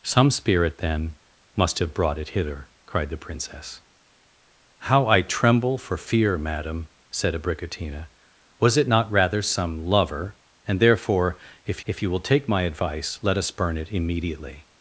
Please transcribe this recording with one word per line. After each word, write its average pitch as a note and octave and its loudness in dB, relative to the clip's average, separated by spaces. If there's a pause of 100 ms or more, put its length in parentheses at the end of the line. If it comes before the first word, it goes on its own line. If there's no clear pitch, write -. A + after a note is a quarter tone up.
"Some C3+ 4
spirit, F2 0
then, D#2+ -4 (400)
must F#2 2
have E2+ -2
brought D#2 0
it D#2 -8
hither," D2 -4 (180)
cried D2+ -2
the D#2 -6
princess. - -12 (960)
"How C3+ 2
I G#2 6
tremble A#2+ 2
for F#2 -4
fear, G#2 0
madam!" D#2 -6 (220)
said E2+ -2
Abricotina. D#2+ -6 (520)
"Was A#2 4
it C#3+ 2
not A2+ 2
rather G2+ 2
some E2 -4
lover? F2+ 0 (320)
And F#2+ 0
therefore, G2 4 (280)
if - -6
if - -6
you G2+ -2
will F2+ -2
take C3+ 0
my G2 2
advice, D#2 -6
let F#2+ 2
us F#2+ -4
burn E2+ -2
it D#2 -8
immediately." E2 -4 (140)